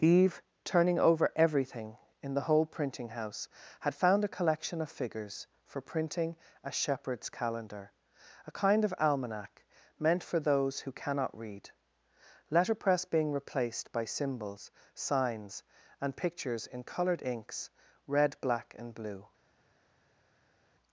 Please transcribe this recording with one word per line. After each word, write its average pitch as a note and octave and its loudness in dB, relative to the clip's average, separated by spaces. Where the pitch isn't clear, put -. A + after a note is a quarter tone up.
Eve, F3+ 6
turning F3 2
over D#3+ 4
everything C3+ 0
in C#3 -4
the C3+ -2
whole D#3 4
printing C3+ -6
house, A2+ -8
had D3 -2
found G3 4
a - -4
collection D#3+ -2
of D3+ -4
figures A2 -6
for - -8
printing E3 -2
a C#3 -6
"Shepherd's - -4
Calendar," A2 -6
a D#3+ -12
kind G#3 4
of F#3+ 0
almanac B2 0
meant E3+ 2
for - -2
those C#3 2
who C3+ -6
cannot C#3 -4
read, G#2+ -10
letterpress F3+ 2
being D#3 0
replaced C3+ -4
by A#2 -2
symbols, A2+ -6
signs, A#2 -2
and C#3 -4
pictures B2 -4
in B2+ -10
colored F3+ -2
inks, - -6
red, C#3+ 4
black A#2+ -2
and A#2 -10
blue. G2+ -8